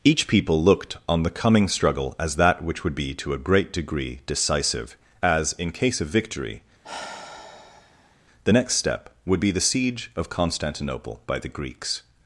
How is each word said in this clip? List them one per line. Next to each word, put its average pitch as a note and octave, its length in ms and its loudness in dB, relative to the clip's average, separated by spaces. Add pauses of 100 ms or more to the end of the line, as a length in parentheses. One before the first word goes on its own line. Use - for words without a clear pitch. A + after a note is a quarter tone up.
Each D3+ 240 4
people E2 360 4
looked - 340 4 (100)
on E2 140 2
the E2 80 0
coming A2 380 4
struggle C2+ 520 0
as D#2+ 160 -4
that F2 280 4
which E2 200 -6
would D#2 120 -2
be C#2 200 -4
to C#2+ 180 -6
a C#2 40 -4
great F#2 340 2
degree C#2 540 -6
decisive; D2 720 -2 (240)
as, D#2+ 380 2
in F2 140 -4
case B2+ 260 -2
of E2 80 -2
victory, D2 540 -2 (1800)
the G2 100 4
next B2 240 4
step - 340 -2 (160)
would F#2 160 2
be G2+ 120 4
the F2+ 80 0
siege B2 560 -2
of E2+ 120 -4
Constantinople C#2+ 960 -4
by C2 140 -4
the C2+ 100 -8
Greeks. - 540 -8 (220)